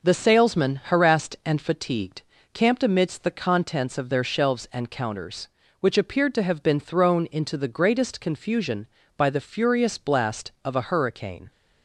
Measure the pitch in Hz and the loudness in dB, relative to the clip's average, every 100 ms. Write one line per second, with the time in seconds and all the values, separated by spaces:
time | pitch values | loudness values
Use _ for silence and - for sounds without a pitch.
0 | 170 175 226 226 233 175 135 139 - 175 | 2 2 4 6 4 2 0 -2 0 4
1 | 170 160 - - 160 151 - 160 - 120 | 6 4 0 -10 -2 -2 -2 -6 -4 -4
2 | 95 - _ _ _ - 233 247 247 185 | -4 -12 _ _ _ 0 2 4 2 4
3 | 185 - 175 - - 180 175 156 127 - | 2 0 -6 -4 0 0 0 -2 -2 -4
4 | 127 131 127 - 139 120 - 127 120 - | -2 -2 0 0 0 0 -6 -8 -8 -6
5 | 120 101 87 - - _ _ _ 190 202 | -6 -6 -10 -14 -16 _ _ _ 0 2
6 | 185 269 285 240 185 160 160 147 - 170 | 0 0 0 0 -2 0 0 0 -2 2
7 | 180 175 165 156 151 147 135 117 185 240 | 2 2 -2 -4 -6 -4 -6 0 0 2
8 | 247 - 175 151 - 233 156 104 110 _ | -2 -4 -6 -6 -4 -4 -2 -6 -8 _
9 | _ - 143 139 - - 233 240 233 - | _ -2 0 0 -6 -2 0 2 0 -4
10 | - 139 110 - - _ 135 131 - 175 | 0 0 0 -4 -14 _ -6 -6 -2 -2
11 | 127 - 101 87 95 _ _ _ | -2 -4 -12 -12 -18 _ _ _